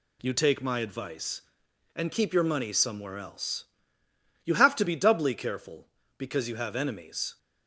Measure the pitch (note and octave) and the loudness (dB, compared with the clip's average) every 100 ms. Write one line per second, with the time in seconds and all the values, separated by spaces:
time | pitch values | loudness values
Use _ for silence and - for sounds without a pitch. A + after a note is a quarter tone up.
0 | _ _ B2+ B2 D3+ C3+ C3 A#2+ A2+ G#2 | _ _ -4 2 4 4 0 -2 -2 -6
1 | F#2+ D#2+ - - _ _ _ _ _ - | -8 -8 -10 -10 _ _ _ _ _ -6
2 | E3 - G3+ F3+ E3 D3 A2+ G2 A#2+ G#2 | -4 0 2 2 2 0 -2 0 -2 -2
3 | G2+ G2 F#2 - - - - _ _ _ | -8 -8 -10 -8 -8 -8 -10 _ _ _
4 | _ _ _ _ - E3 C4+ C4+ F3+ D#3 | _ _ _ _ -2 6 6 6 0 4
5 | G#3 F#3 D3 A2+ A#2+ G2+ - D#2+ - _ | 4 6 2 0 -4 -6 -10 -16 -18 _
6 | _ _ C3 C#3+ A#2+ A2+ A2+ A2+ C#3+ G2 | _ _ -2 -2 -2 -4 -4 -2 -2 -4
7 | D#2+ - - - _ _ | -10 -8 -8 -10 _ _